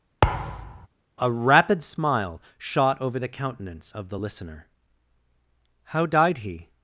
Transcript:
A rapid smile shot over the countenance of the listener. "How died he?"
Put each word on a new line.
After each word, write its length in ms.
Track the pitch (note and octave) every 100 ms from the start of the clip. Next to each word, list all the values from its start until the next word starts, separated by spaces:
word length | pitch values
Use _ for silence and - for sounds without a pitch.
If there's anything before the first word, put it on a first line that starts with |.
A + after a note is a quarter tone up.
| _ _ - - - - - - - _ _ -
A 80 | B2+
rapid 540 | A#2 A#2+ D3 - F#3+
smile 580 | - - D3+ B2 F#2 D#2+ - _
shot 440 | - D3+ C3+ C3
over 180 | C3 B2
the 80 | B2+
countenance 640 | B2+ C3+ B2+ F#2+ D#2+ -
of 220 | G#2+ F#2+
the 80 | G2+
listener. 500 | G2+ - E2+ D#2 - _ _ _ _ _ _ _ _ _ _ _
"How 220 | - D#3 E3
died 320 | D#3 E3+ C#3+
he?" 280 | G#2 E2 E2+ _